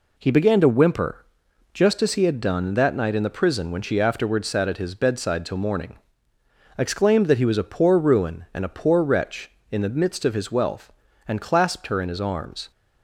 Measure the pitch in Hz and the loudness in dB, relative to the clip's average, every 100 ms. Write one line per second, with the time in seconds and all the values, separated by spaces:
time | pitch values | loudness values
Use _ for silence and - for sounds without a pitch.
0 | _ _ 135 147 202 220 151 113 165 - | _ _ 2 4 4 6 4 6 4 2
1 | 85 - _ _ _ _ _ - 190 - | -6 -6 _ _ _ _ _ 2 2 2
2 | 208 - 180 135 104 90 92 101 135 - | -2 2 0 0 -2 -2 -2 0 0 0
3 | 110 107 104 - 185 120 85 87 - 104 | -2 -2 -4 0 0 0 -4 -6 -2 0
4 | 107 - 110 110 104 107 95 90 90 95 | 0 0 -2 -2 -2 -2 -2 -4 -8 -2
5 | 127 123 - 85 87 92 104 98 - - | -2 -2 -4 -4 -4 -6 -4 -4 -8 -16
6 | _ _ _ _ _ _ _ - - - | _ _ _ _ _ _ _ -6 -6 0
7 | 202 220 175 127 120 104 101 - 170 185 | 2 4 4 2 2 0 -4 0 2 4
8 | 151 117 85 85 87 - 95 - 151 170 | 4 2 2 -8 -12 -8 -8 -2 0 2
9 | 151 107 - - - _ _ 107 101 135 | 2 0 0 -10 -18 _ _ -4 -2 -2
10 | 180 - 139 107 95 120 104 - - _ | -4 -2 -2 -2 -4 -2 -2 -6 -18 _
11 | _ _ - 110 - 165 180 - - 98 | _ _ -8 -8 0 0 0 -4 -4 -4
12 | 90 87 101 87 - - - _ _ _ | -4 -4 -4 -4 -8 -14 -18 _ _ _